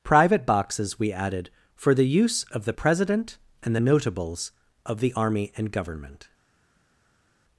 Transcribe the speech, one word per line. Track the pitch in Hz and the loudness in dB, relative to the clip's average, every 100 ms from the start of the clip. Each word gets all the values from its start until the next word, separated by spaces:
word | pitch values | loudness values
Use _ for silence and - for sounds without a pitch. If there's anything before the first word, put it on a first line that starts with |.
Private | - 151 175 208 | 6 6 6 2
boxes | 123 104 98 - 101 - | 2 0 0 -6 -6 -4
we | 107 | -4
added | 92 98 95 87 _ _ | -2 -4 -6 -10 _ _
for | _ 143 | _ 2
the | 131 131 | 4 4
use | 160 233 - | 4 2 0
of | - 117 | -6 -6
the | 104 | -6
President | - 151 170 196 214 226 - _ _ | -2 0 2 0 -2 -4 -16 _ _
and | 120 | -4
the | 113 | 0
notables | 123 151 127 92 85 85 - _ _ _ - | 4 4 2 -4 -8 -8 -12 _ _ _ -8
of | 107 | -2
the | 123 117 | -2 0
army | 110 107 101 - | 0 -2 -4 -6
and | 107 | -6
Government. | 104 85 78 69 71 - _ _ _ _ _ _ _ _ _ _ _ _ | -6 -6 -10 -14 -18 -20 _ _ _ _ _ _ _ _ _ _ _ _